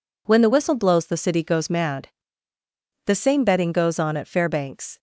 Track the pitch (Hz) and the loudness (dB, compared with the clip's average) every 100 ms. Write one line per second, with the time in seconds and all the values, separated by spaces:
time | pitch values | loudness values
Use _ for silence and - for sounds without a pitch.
0 | _ _ - 226 220 269 320 254 190 175 | _ _ 2 4 4 2 0 0 2 2
1 | - 165 - 170 156 165 156 170 165 135 | 0 -4 -2 -2 0 -2 -2 -4 -4 -6
2 | - _ _ _ _ _ _ _ _ _ | -12 _ _ _ _ _ _ _ _ _
3 | - 202 269 285 208 185 170 170 170 165 | -2 0 2 2 2 2 0 0 0 0
4 | 156 151 - 180 170 151 139 120 - - | -4 -4 -4 -2 -2 -4 -6 -12 -18 -16